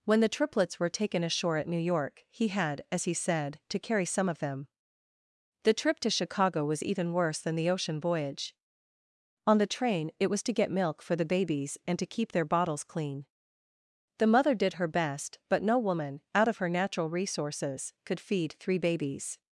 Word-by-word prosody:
When 215 +1 +5
the 225 -1 +6
triplets 210 - 0
were 175 -1 +1
taken 185 0 -1
ashore 165 0 +1
at 150 - -2
New 170 0 -1
York, 165 -4 -1
he 230 -2 -1
had, 185 -9 -1
as 180 -2 0
he 175 - 0
said, 160 -4 -1
"to 200 - -1
carry 205 -1 0
some 190 +3 +1
of 170 -4 -3
them." 140 -2 -5 1.0
The 220 0 +6
trip 315 +5 +1
to 230 - +1
Chicago 185 -4 +2
was 150 0 -1
even 180 -4 -1
worse 170 -3 +1
than 165 -1 -3
the 165 +1 +1
ocean 180 -4 0
voyage. 150 -4 -2 0.9
On 215 -1 +7
the 205 - +4
train 200 - 0
it 195 -1 +2
was 205 0 0
to 245 - 0
get 205 -5 +2
milk 175 -5 0
for 175 - -1
the 170 0 0
babies 155 -6 0
and 175 0 -1
to 185 - -2
keep 225 +4 -4
their 170 -3 +1
bottles 165 -2 +1
clean. 145 -3 -6 0.9
The 220 - +4
mother 260 +6 +7
did 195 -5 +1
her 175 0 -1
best, 155 -3 -2
but 190 - +3
no 225 +5 +4
woman, 160 - -2
out 215 +3 +6
of 230 - 0
her 180 -3 -1
natural 180 -2 0
resources, 150 -6 -3
could 185 -2 -3
feed 170 -7 -2
three 185 -1 -1
babies. 165 -5 -2
175 Hz, 195 wpm, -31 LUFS, 155-200 Hz, 1.0 s, On